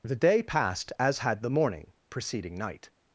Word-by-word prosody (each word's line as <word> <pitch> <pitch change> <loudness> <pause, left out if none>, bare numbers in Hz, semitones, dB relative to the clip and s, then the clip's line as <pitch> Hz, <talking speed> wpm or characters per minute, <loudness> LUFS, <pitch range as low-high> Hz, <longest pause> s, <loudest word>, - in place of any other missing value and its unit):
The 135 - -3
day 190 - +6
passed 155 - -1
as 135 +2 +2
had 110 0 -1
the 120 - -2
morning 135 - 0 0.2
preceding 90 -3 -6
night. 90 - -8
125 Hz, 170 wpm, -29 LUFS, 95-155 Hz, 0.2 s, day